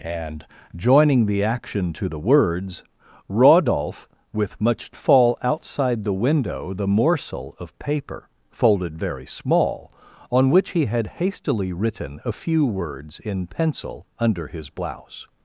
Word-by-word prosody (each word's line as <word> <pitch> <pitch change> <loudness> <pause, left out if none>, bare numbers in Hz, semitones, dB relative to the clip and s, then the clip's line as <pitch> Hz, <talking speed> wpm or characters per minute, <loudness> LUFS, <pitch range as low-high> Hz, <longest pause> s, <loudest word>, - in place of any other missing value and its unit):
And, 80 -2 -7 0.3
joining 130 - +5
the 100 -1 0
action 105 -5 -2
to - - -4
the 80 - -7
words, 95 - +2 0.5
Rodolph, - - +4 0.3
with 105 -2 -3
much 115 +3 -1
fall 120 -2 +5
outside 125 -4 -1
the 100 -1 -1
window 115 - -1
the 100 +1 -4
morsel 135 - 0
of - - -12
paper, 145 -1 -5 0.2
folded 90 -8 +1
very 65 -4 -5
small, - - -1 0.4
on 130 +1 +4
which 185 +7 +4
he 160 -6 +1
had 115 0 -1
hastily 140 - -2
written 90 -6 -4
a 120 - -1
few 160 +6 0
words 80 - -5
in 95 -4 -5
pencil 155 - -4
under 105 -9 0
his 80 -2 -10
blouse. - - -9
105 Hz, 135 wpm, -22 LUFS, 90-130 Hz, 0.5 s, joining